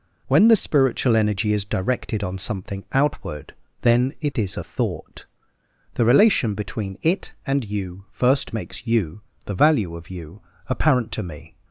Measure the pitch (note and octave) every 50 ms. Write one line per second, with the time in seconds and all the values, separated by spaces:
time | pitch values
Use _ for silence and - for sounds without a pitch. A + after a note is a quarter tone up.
0 | _ _ _ _ _ - C3 D#3+ G#3 A3+ A3+ - - - - C#3+ C3+ B2+ - -
1 | - B2+ A2+ A2+ G#2+ G#2+ G#2 G2+ - G#2 G#2 G#2 - - - F#2+ F#2 A2+ B2+ -
2 | - - - F#2+ G2 F2+ F#2+ F#2 - - A2 F#2+ - - G2+ G2 - _ - C3+
3 | C#3+ D3 - - - F#2 D2+ D2 C#2 - - - - _ _ _ - A#2 A#2 A#2+
4 | B2 C3+ - - - C#3+ - - G#2 F#2 - - - - - - A#2+ G2+ F2 D#2
5 | - _ _ - - _ _ _ _ _ _ _ _ _ _ _ _ _ - -
6 | A#2 A2+ B2+ D#3 G#3+ A3+ - - - A2 G2+ G2+ G#2 - - A#2+ G#2 G2 F#2+ -
7 | - D#3+ F#3 F#3+ - - - - _ C3+ C#3 C#3+ A#2 G2+ G#2 G2+ F#2+ F#2 F2+ G2
8 | G2 _ - - B2+ B2 C#3 C#3+ - - - A2 F2+ - - - - A#2 A#2 A2+
9 | F2+ D2+ E2 G#2 _ _ _ _ _ - G2 F2+ C#3+ D#3+ D#3+ B2+ G2 E2+ E2+ E2+
10 | E2+ - F#2 F2+ D#2+ D2+ F2+ G#2 _ _ _ _ - - - - - D#3 C3+ B2
11 | A2+ - - - F#2+ F2 D#2 D2 D2+ - _ _ _ _